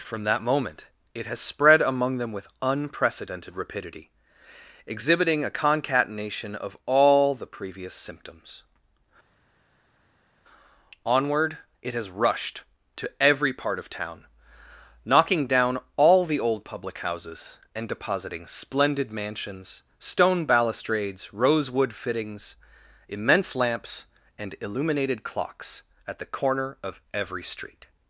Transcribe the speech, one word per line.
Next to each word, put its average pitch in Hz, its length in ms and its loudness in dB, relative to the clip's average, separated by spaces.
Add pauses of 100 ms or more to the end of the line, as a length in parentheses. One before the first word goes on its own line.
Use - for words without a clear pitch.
From 107 240 -8
that 107 180 2
moment 120 440 0 (260)
it 117 140 -8
has 117 120 -6
spread 151 420 6
among 131 360 2
them 120 140 -4
with 101 160 -6 (140)
unprecedented 123 920 -2
rapidity, 87 560 -8 (720)
exhibiting 151 600 2
a 104 60 -4
concatenation 113 1040 0
of 101 300 -8
all 139 500 6
the 110 120 -10
previous 92 460 -10
symptoms; - 720 -14 (2500)
onward 147 540 0 (240)
it 123 120 -6
has 110 160 -4
rushed 101 520 0 (340)
to - 140 -8 (100)
every 139 320 4
part 101 260 -4
of 87 120 -12
town, 85 380 -8 (760)
knocking 147 420 4
down 127 340 2 (160)
all 175 300 8
the 151 140 0
old 110 240 0
public 95 360 -10
houses, 82 580 -8 (160)
and 113 140 -6
depositing 92 580 -6
splendid 139 680 -2
mansions, 104 680 -8 (160)
stone 180 480 2
balustrades, 110 880 0
rosewood 127 600 2
fittings, 107 640 -6 (520)
immense 127 460 2
lamps, 120 520 -2 (320)
and 101 240 -8
illuminated 131 640 -2
clocks, - 580 -6 (260)
at 98 120 -10
the - 120 -10
corner 135 500 -2
of 95 180 -8 (120)
every 92 320 -4
street. - 440 -12 (220)